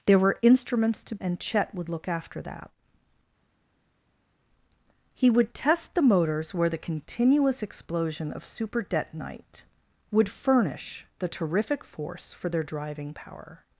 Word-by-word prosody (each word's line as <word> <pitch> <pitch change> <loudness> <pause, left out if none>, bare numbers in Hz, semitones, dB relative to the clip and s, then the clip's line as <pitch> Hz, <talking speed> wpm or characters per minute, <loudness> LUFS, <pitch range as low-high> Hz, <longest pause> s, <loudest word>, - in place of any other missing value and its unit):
There 195 -1 +8
were 195 +1 +3
instruments 235 -2 +4
to 225 - -6
and 175 -2 -3
Chet 210 -2 -1
would 175 -2 -6
look 165 +1 -6
after 165 -1 -5
that. - - -12 2.4
He 255 -2 +5
would 235 0 +3
test 325 +4 +1
the 350 - +3
motors 165 - +3
where 170 -2 +2
the 165 - -4
continuous 250 - +1
explosion 165 -6 -4
of - - -10
super 225 +1 -4
detonite 160 -3 -6 0.5
would 215 -1 +4
furnish 235 - 0
the 180 - -2
terrific 195 - -1
force 150 -1 -9
for 175 - -5
their 165 -2 -1
driving 150 -1 -7
power. - - -16
190 Hz, 135 wpm, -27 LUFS, 160-235 Hz, 2.4 s, There